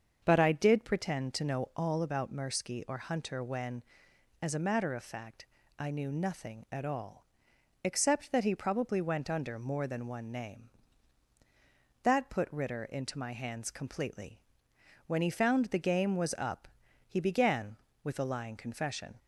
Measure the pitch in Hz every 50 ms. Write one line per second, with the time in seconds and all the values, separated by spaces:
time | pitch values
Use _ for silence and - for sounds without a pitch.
0 | _ _ _ _ _ - 165 165 160 156 160 147 - 208 226 220 - - 208 185
1 | - - 156 135 131 131 - - 151 147 135 127 127 - _ - 165 165 156 160
2 | 170 151 143 135 127 - 135 139 135 135 - - - - 123 120 - - 131 123
3 | - - 170 165 - - 135 127 123 120 135 127 123 123 123 120 - _ - -
4 | - - _ _ _ _ _ _ - 160 147 156 165 196 214 226 202 151 131 120
5 | - - - 113 113 113 - - - _ _ _ _ _ _ - 143 147 147 147
6 | 143 139 143 156 180 190 170 - - 117 110 113 113 _ 127 135 135 147 147 120
7 | 104 98 - - _ _ _ _ _ _ _ _ _ _ _ _ - 185 - -
8 | - 285 294 294 - - - 254 202 214 190 - - 190 196 233 247 - 208 190
9 | 170 165 160 156 135 - 160 160 139 123 117 113 120 131 143 143 143 131 127 120
10 | 120 120 120 117 113 113 117 123 117 107 98 107 113 113 _ - _ _ _ _
11 | _ _ _ _ _ _ _ _ _ _ _ _ _ _ _ _ _ _ _ _
12 | - 240 262 277 262 - - 190 170 - - 147 139 117 123 117 113 - - 139
13 | 131 - - 143 127 120 120 113 131 120 117 113 110 - - - 139 127 - -
14 | 147 117 - - 104 - - - _ _ _ _ _ _ _ _ _ - - -
15 | _ - 165 160 170 175 - - 220 233 254 262 247 208 - 180 - 180 175 180
16 | 190 196 196 180 175 160 - - - 120 87 - - - _ _ _ _ _ _
17 | _ _ - 185 160 196 175 247 247 226 151 117 104 104 110 - _ _ _ _
18 | _ 147 135 - 135 131 131 120 117 113 110 - - 120 113 - 156 143 123 -
19 | - - - - _